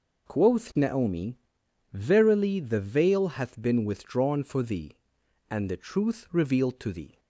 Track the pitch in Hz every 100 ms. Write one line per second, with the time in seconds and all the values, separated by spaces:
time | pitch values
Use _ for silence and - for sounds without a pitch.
0 | _ _ _ 135 208 233 - - 139 135
1 | 117 85 101 123 _ _ _ _ _ 101
2 | 110 208 220 208 202 196 131 107 98 131
3 | 175 196 190 131 123 - 117 120 104 98
4 | - 123 135 147 135 135 117 95 76 -
5 | _ _ _ _ _ 107 98 90 - 190
6 | 214 226 - 170 143 131 127 - 110 85
7 | 71 _